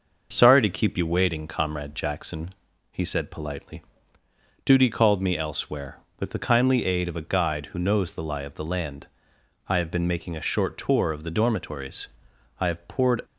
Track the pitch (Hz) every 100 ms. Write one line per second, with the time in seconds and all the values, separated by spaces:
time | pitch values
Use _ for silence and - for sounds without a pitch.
0 | _ _ _ - 120 135 107 - 104 -
1 | 82 87 92 80 78 - 78 76 73 73
2 | 82 73 - 82 85 - _ _ _ -
3 | 87 85 76 - 76 71 - 80 - _
4 | _ _ _ _ _ _ - 135 127 -
5 | 113 101 95 78 78 73 - 73 69 -
6 | _ _ 98 101 - 120 127 127 92 92
7 | 85 82 80 95 85 76 73 90 90 104
8 | 90 - 80 73 71 - 80 90 78 69
9 | - _ _ _ _ _ - 90 82 87
10 | 87 87 - 80 - - 95 - - 131
11 | 87 76 80 85 117 107 - 71 67 -
12 | - - - _ _ _ 90 85 - -
13 | 127 120 -